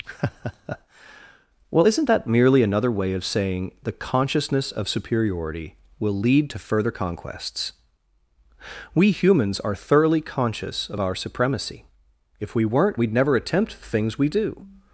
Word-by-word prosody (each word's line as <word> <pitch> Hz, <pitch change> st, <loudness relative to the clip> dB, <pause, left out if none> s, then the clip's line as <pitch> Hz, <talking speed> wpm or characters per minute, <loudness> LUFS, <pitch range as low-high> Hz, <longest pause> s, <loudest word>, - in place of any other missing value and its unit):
"Well, 165 Hz, +4 st, +5 dB
isn't 285 Hz, +8 st, +4 dB
that 225 Hz, -, +3 dB
merely 125 Hz, +3 st, +6 dB
another 105 Hz, +4 st, +1 dB
way 95 Hz, -3 st, -2 dB
of 95 Hz, -1 st, -4 dB
saying 95 Hz, -2 st, -2 dB
the -, -, -5 dB
consciousness 135 Hz, +1 st, -1 dB
of 105 Hz, -2 st, -5 dB
superiority 90 Hz, -9 st, -3 dB, 0.2 s
will 105 Hz, -2 st, -1 dB
lead 135 Hz, +8 st, +3 dB
to 110 Hz, -, -9 dB
further 110 Hz, +2 st, -1 dB
conquests? 90 Hz, -6 st, -6 dB, 1.2 s
We 190 Hz, +6 st, +6 dB
humans 155 Hz, -, +3 dB
are 105 Hz, -2 st, -3 dB
thoroughly 155 Hz, -, +4 dB
conscious 120 Hz, -7 st, -4 dB
of 105 Hz, -, -6 dB
our 95 Hz, -1 st, -1 dB
supremacy; -, -, -3 dB, 0.5 s
if 105 Hz, -, -9 dB
we 115 Hz, -, +3 dB
weren't 140 Hz, -, +2 dB
we'd 115 Hz, -2 st, 0 dB
never 135 Hz, +4 st, +3 dB
attempt 205 Hz, +6 st, 0 dB
the -, -, -16 dB
things 110 Hz, +1 st, -2 dB
we 140 Hz, +1 st, +3 dB
do!" 205 Hz, +2 st, -3 dB
115 Hz, 140 wpm, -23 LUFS, 100-145 Hz, 1.2 s, merely